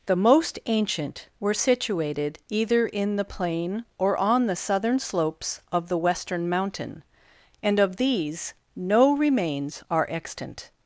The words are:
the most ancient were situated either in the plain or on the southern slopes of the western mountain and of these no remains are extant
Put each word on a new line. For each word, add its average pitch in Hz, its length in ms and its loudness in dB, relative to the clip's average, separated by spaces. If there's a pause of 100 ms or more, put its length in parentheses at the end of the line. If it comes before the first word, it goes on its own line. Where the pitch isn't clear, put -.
the 190 80 2
most 240 500 4
ancient 208 600 -2 (120)
were 202 140 0
situated 160 840 0 (100)
either 226 380 2
in 202 300 -2
the 202 60 -2
plain 180 640 -4 (140)
or 190 180 2
on 233 300 2
the 185 80 0
southern 214 420 0
slopes - 640 -2 (100)
of 175 180 -2
the 180 80 0
western 175 520 -2
mountain 180 540 -4 (580)
and 208 180 2
of 190 180 2
these 180 580 -2 (200)
no 220 400 4
remains 175 760 0
are 160 180 2
extant - 640 -10 (140)